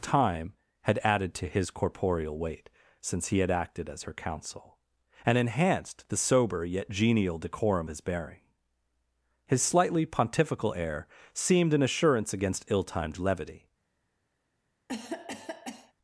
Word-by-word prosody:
Time 85 +3 +1 0.3
had - - +2
added 105 -5 +2
to - - -5
his - - -1
corporeal 80 -5 -2
weight 80 -2 -7 0.3
since 85 - -3
he 100 - +2
had 95 0 +2
acted 90 -2 -3
as - - -10
her - - -11
counsel, - - -9 0.5
and 115 +1 +5
enhanced 125 - +1
the - - -3
sober 125 -9 +3
yet 95 +3 -5
genial 105 -4 +2
decorum 85 0 -1
his 75 -1 -10
bearing. 85 -4 -6 1.0
His 130 -1 +3
slightly 170 -2 +4
pontifical 125 -3 0
air 80 -4 -5 0.3
seemed 175 -4 +4
an 150 -2 +5
assurance 130 -4 +3
against 100 +1 -3
ill 100 -3 +3
timed 80 -1 -6
levity. 90 -4 -3
100 Hz, 125 wpm, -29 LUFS, 85-125 Hz, 1.0 s, and